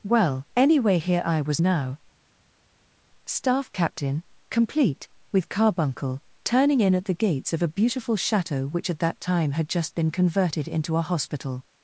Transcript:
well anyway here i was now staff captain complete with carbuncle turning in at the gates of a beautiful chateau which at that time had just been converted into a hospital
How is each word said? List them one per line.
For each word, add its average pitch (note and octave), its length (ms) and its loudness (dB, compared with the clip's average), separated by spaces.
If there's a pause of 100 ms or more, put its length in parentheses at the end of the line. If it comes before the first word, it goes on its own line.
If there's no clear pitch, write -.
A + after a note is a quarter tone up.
well F3+ 440 0 (100)
anyway B3+ 400 4
here F3 300 0
i D#3+ 160 0
was D3 200 -2
now D#3 400 0 (1300)
staff - 480 -4
captain D3 500 -2 (280)
complete A#3 580 0 (240)
with F#3+ 160 0
carbuncle C#3+ 760 0 (220)
turning C4+ 380 2
in F#3+ 120 4
at F#3 120 0
the F#3 80 0
gates E3+ 400 0
of D#3+ 80 -2
a E3+ 60 0
beautiful A3+ 500 -2
chateau D3 480 -2
which E3 240 -4
at D#3 100 -4
that E3 180 0
time E3+ 340 0
had D#3 180 -2
just - 240 -4
been D#3+ 160 0
converted E3+ 580 0
into D#3+ 300 -2
a E3 40 0
hospital C#3+ 600 -4 (200)